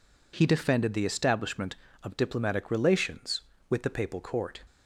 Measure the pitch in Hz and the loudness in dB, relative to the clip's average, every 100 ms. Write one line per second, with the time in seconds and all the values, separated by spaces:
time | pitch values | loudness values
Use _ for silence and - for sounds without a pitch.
0 | _ _ _ - 160 156 - 123 110 107 | _ _ _ 2 4 4 2 2 2 0
1 | 101 - 139 110 98 - 95 - - - | -2 0 2 2 -2 -6 -8 -10 -20 -14
2 | 104 - 123 123 110 98 - 113 143 190 | -14 -2 -2 0 0 -2 -2 2 4 4
3 | - 80 - - - _ _ 123 135 - | 0 -6 -8 -8 -8 _ _ -2 0 -4
4 | 104 92 - 120 92 - - _ | -4 -6 -4 -4 -4 -10 -20 _